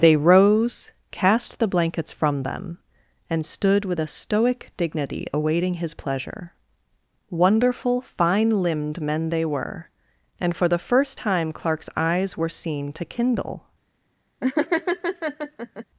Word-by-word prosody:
They 165 Hz, -1 st, +9 dB
rose, 200 Hz, +9 st, +5 dB, 0.2 s
cast 210 Hz, +5 st, +1 dB
the 225 Hz, -, +3 dB
blankets 170 Hz, -4 st, -1 dB
from 145 Hz, -3 st, 0 dB
them, 170 Hz, +6 st, -7 dB, 0.5 s
and 165 Hz, -2 st, -1 dB
stood 200 Hz, +4 st, +2 dB
with 180 Hz, -3 st, -2 dB
a 155 Hz, -, -1 dB
stoic 235 Hz, +10 st, 0 dB
dignity 155 Hz, -5 st, -3 dB
awaiting 160 Hz, +5 st, 0 dB
his 165 Hz, -2 st, -5 dB
pleasure. 150 Hz, +8 st, -7 dB, 0.7 s
Wonderful, 245 Hz, +7 st, +3 dB
fine 205 Hz, -2 st, +2 dB
limbed 165 Hz, -7 st, 0 dB
men 155 Hz, +1 st, -2 dB
they 165 Hz, 0 st, 0 dB
were, 160 Hz, +4 st, -5 dB, 0.5 s
and 175 Hz, -1 st, -1 dB
for 175 Hz, -, +2 dB
the 175 Hz, 0 st, +1 dB
first 265 Hz, +9 st, +1 dB
time 180 Hz, -7 st, 0 dB
Clark's 160 Hz, 0 st, -3 dB
eyes 180 Hz, +4 st, +1 dB
were 165 Hz, 0 st, -1 dB
seen 145 Hz, -4 st, -3 dB
to 160 Hz, -, -6 dB
kindle. 240 Hz, +8 st, -3 dB
175 Hz, 125 wpm, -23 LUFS, 160-200 Hz, 0.7 s, They